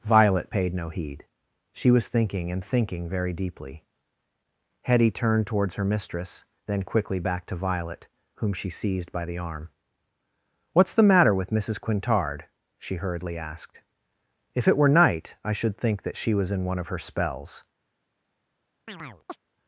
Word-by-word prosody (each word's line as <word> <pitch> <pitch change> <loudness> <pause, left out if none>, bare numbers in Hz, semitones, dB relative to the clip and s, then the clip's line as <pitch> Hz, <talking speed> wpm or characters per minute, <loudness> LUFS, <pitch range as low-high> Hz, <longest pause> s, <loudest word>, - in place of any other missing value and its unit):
Violet 110 -4 +5
paid 95 -5 -1
no 85 -2 -5
heed; 75 -4 -8 0.5
she 125 - +3
was 125 -2 +5
thinking 100 -7 -1
and 90 0 -5
thinking 95 -9 -2
very 90 0 -2
deeply. 80 -4 -8 1.0
Hetty 120 -2 +4
turned 110 0 +1
towards 100 -4 -1
her 100 - -3
mistress, 95 -3 -3 0.2
then 100 -1 -2
quickly 95 -1 -1
back 90 0 -3
to 95 - -6
Violet, 85 -2 -4 0.3
whom 105 -2 -2
she 95 +1 -3
seized 90 -1 -2
by 85 -1 -5
the 85 +1 -7
arm. 80 -2 -8 1.0
"What's 185 +2 +5
the 225 - +6
matter 180 - +8
with 95 +1 -3
Missus 110 0 0
Quintard?" 100 - -1 0.3
she 95 - -6
hurriedly 90 -2 -5
asked. 80 0 -10 0.7
"If 125 -3 +1
it - - +6
were 145 -1 +6
night, 145 - +5
I 110 - -2
should 105 0 -1
think 105 -6 -1
that - - -6
she 110 - +1
was 100 -1 0
in 95 -2 -2
one 90 0 -2
of 90 - -6
her - - -5
spells." - - -3
95 Hz, 155 wpm, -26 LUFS, 85-110 Hz, 1.0 s, matter